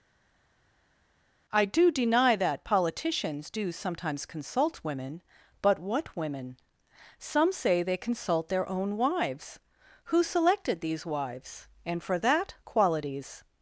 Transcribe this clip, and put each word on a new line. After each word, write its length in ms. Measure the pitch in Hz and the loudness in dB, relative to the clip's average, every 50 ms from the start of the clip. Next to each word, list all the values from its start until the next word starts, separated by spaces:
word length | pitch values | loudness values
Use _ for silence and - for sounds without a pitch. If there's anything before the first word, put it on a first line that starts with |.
| _ _ _ _ _ _ _ _ _ _ _ _ _ _ _ _ _ _ _ _ _ _ _ _ _ _ _ _ _ _ | _ _ _ _ _ _ _ _ _ _ _ _ _ _ _ _ _ _ _ _ _ _ _ _ _ _ _ _ _ _
I 120 | - 214 208 | 2 2 2
do 260 | 202 - 320 349 349 | 4 4 6 6 6
deny 460 | - 269 240 226 226 240 262 254 226 | 4 4 2 4 4 4 6 4 4
that 280 | 190 185 160 143 - _ | 4 2 0 0 -2 _
politicians 880 | - 214 190 180 165 160 - - 330 311 - - 165 147 143 156 - | 2 2 4 4 2 -2 -2 -4 -4 -4 -2 -4 -4 -6 -6 -8 -8
do 220 | - 214 208 180 | -6 -4 -4 -4
sometimes 540 | 170 - - 190 175 - - 160 143 139 - | -4 -4 -6 -6 -6 -4 -4 -4 -4 -4 -8
consult 580 | - - 160 143 - - 247 294 330 - - - | -8 -10 -10 -10 -4 0 0 0 0 -2 -4 -6
women, 380 | 160 143 131 131 135 151 175 _ _ _ _ _ _ _ _ | -6 -4 -4 -6 -8 -10 -12 _ _ _ _ _ _ _ _
but 180 | - 202 196 143 | 2 2 2 2
what 360 | 170 196 220 285 330 - - | -2 -4 -4 -4 -4 -6 -6
women? 420 | - 160 151 143 135 127 127 127 _ _ _ _ _ _ _ _ - - - - | -6 -4 -4 -4 -6 -8 -10 -12 _ _ _ _ _ _ _ _ -20 -20 -20 -20
Some 340 | _ - - - 294 320 370 | _ -16 -2 2 2 2 2
say 300 | 381 - - 220 180 175 | 0 0 2 2 2 2
they 140 | 175 185 185 | 2 0 -2
consult 520 | 180 - 233 240 - - - 170 160 165 _ | -2 -2 -4 -4 -4 0 0 0 0 0 _
their 180 | 190 185 185 | -2 -2 0
own 300 | - 190 185 190 202 208 | -2 -2 -2 -2 -2 0
wives; 600 | 208 240 277 349 359 233 143 131 143 - - - - _ _ _ _ _ - - _ _ | 0 0 0 2 0 -2 -2 -4 -8 -12 -20 -20 -20 _ _ _ _ _ -20 -20 _ _
who 160 | - - 339 | 0 2 2
selected 600 | 339 - - 349 330 339 403 - _ - 151 - | 2 2 0 2 4 4 2 2 _ -4 -4 -2
these 240 | - 160 160 156 - | -2 -4 -4 -4 -4
wives, 640 | 170 151 143 139 127 123 131 - - - - - - _ - _ | -4 -4 -2 -2 -4 -8 -10 -14 -16 -20 -20 -20 -20 _ -12 _
and 180 | 165 175 170 - | -6 -6 -6 -2
for 140 | - 185 | -2 -2
that 380 | 175 170 233 285 330 392 - - _ _ | 0 2 2 2 2 0 -4 -10 _ _
qualities? 800 | - - 233 202 180 160 156 147 143 135 139 131 - - - _ _ _ _ | -2 2 4 4 4 4 0 -2 -4 -6 -6 -8 -10 -16 -18 _ _ _ _